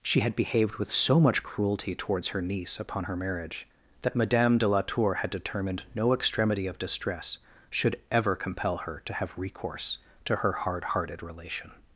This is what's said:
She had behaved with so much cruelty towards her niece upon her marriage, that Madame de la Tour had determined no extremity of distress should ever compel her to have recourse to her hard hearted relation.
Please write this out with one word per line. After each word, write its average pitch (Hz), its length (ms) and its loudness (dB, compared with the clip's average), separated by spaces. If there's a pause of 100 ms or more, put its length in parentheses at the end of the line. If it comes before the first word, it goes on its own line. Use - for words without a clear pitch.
She - 180 2
had 107 140 -2
behaved 110 420 2
with - 140 -2
so - 280 6
much 135 240 4
cruelty 101 500 -2
towards 90 360 -2
her 98 120 -2
niece 90 380 -2
upon 101 240 -6
her 95 120 -4
marriage, 90 520 -6 (340)
that - 140 -2
Madame 120 420 6
de 113 100 4
la 101 140 4
Tour 101 340 2
had - 140 -4
determined 95 540 -4 (100)
no 113 180 4
extremity 110 540 2
of 90 140 -6
distress - 580 -4 (320)
should - 300 0 (120)
ever 107 240 2
compel 90 420 -4
her - 280 -10
to - 80 -8
have - 240 -6
recourse - 640 -6 (260)
to 110 120 0
her 101 160 2
hard 90 320 -4
hearted 85 380 -4
relation. 82 480 -12 (240)